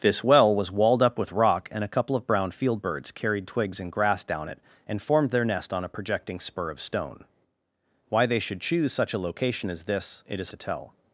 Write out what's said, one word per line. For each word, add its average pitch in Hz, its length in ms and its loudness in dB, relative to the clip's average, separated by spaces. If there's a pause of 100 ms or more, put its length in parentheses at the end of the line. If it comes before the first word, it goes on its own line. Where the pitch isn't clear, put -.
This 101 220 4
well 120 300 8
was 98 180 0
walled 110 320 4
up 120 160 2
with 98 120 -4
rock 95 400 2
and 107 120 -4
a 101 100 -8
couple 131 220 0
of 117 100 -4
brown 98 240 0
field 113 320 -2
birds 80 300 -4
carried 104 340 -2
twigs 98 340 -4
and 90 120 -8
grass 104 320 0
down 78 260 -6
it - 80 -12 (300)
and 104 120 -4
formed 147 300 2
their 120 160 2
nest 98 260 -2
on 92 120 -2
a 90 60 -8
projecting 98 500 -6
spur 85 320 -6
of 69 100 -12
stone. 69 420 -6 (840)
Why 113 160 4
they 117 140 0
should 98 220 -4
choose 160 300 0
such - 220 0
a 107 60 -2
location 104 500 -2
as 82 140 -6
this 101 440 -4
it 98 120 -6
is 92 100 -6
to - 60 -14
tell. 76 380 -10 (200)